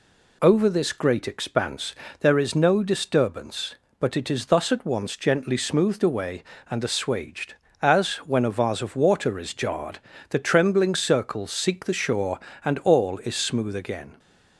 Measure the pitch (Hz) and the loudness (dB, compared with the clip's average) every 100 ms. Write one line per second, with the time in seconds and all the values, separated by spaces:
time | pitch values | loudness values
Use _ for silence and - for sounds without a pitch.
0 | _ _ _ _ 160 220 214 175 151 - | _ _ _ _ 4 6 2 0 -4 0
1 | 147 117 - - - - 87 67 - - | 0 0 -2 -10 -2 -2 -2 -6 -12 -14
2 | - - 151 143 135 156 170 196 196 190 | -20 0 4 4 2 2 4 2 0 -2
3 | - 156 110 - 71 - - - _ _ | 2 2 2 -2 -12 -12 -12 -14 _ _
4 | 131 151 127 135 - 170 - 247 - 113 | -2 -2 -4 -6 2 2 4 -4 -2 -4
5 | 101 - 151 139 131 127 - 147 196 202 | -4 -2 0 0 -2 -4 0 0 0 2
6 | 185 113 92 90 - - - 117 120 - | 0 0 -4 -8 -14 -20 -8 -6 -4 -4
7 | - 110 78 - - - _ _ 143 170 | -4 -4 -6 -14 -14 -16 _ _ 4 4
8 | 185 - - 131 120 107 117 107 113 131 | 2 -6 0 2 2 2 0 0 -6 0
9 | 160 202 127 95 87 - 104 82 76 - | 2 2 -2 -4 -10 -6 -6 -4 -8 -14
10 | - - - 135 - 170 190 196 190 180 | -20 -20 -6 -4 2 4 4 2 0 -2
11 | - 139 110 110 98 - - 180 - 185 | 2 0 0 -8 -8 -2 -2 -2 -6 -4
12 | - 107 95 90 - - 147 143 190 151 | -2 -2 -2 -6 -10 -6 -4 0 4 4
13 | 95 95 120 - - 120 107 101 92 90 | 4 -4 -6 -6 -4 -4 -4 -6 -8 -12
14 | 71 - _ _ _ | -12 -20 _ _ _